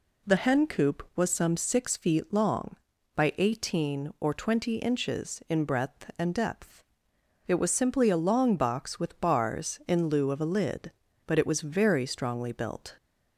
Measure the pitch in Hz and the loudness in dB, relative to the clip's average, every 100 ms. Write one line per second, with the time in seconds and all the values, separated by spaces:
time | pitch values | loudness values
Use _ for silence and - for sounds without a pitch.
0 | _ _ - 190 254 262 302 - 143 147 | _ _ 2 2 4 4 2 2 0 0
1 | - - 180 - 170 170 - 247 - - | -8 -2 -2 2 0 0 0 -2 -2 -4
2 | 180 156 - 202 208 123 - - _ _ | 0 0 0 0 0 0 -4 -16 _ _
3 | _ - 151 - 196 220 - 170 147 139 | _ 0 0 2 0 0 -4 -2 -2 -4
4 | 143 - 151 147 - 226 240 220 233 247 | -8 -4 -4 -2 -2 -2 -2 -4 -2 -2
5 | - 123 - - - 160 151 131 131 _ | -2 -6 -8 -14 -2 -2 0 -2 -2 _
6 | - - 170 175 202 - - - _ _ | -18 -4 -2 0 -4 -6 -18 -20 _ _
7 | _ _ _ _ - 180 175 - 254 262 | _ _ _ _ -2 0 2 0 0 4
8 | 233 165 170 233 254 175 123 123 - - | 4 4 2 2 2 2 0 -2 -8 -8
9 | 170 - 175 135 113 - - - - 175 | -8 -2 2 2 2 -2 -8 -10 0 0
10 | 160 147 135 139 156 202 156 - - _ | 2 2 2 0 -2 0 -2 -4 -10 _
11 | _ _ - 160 147 156 151 170 214 156 | _ _ 0 2 2 -2 -2 2 2 2
12 | 127 - 123 120 120 117 113 - - - | -2 -4 -4 -4 -6 -6 -6 -6 -14 -20
13 | _ _ _ | _ _ _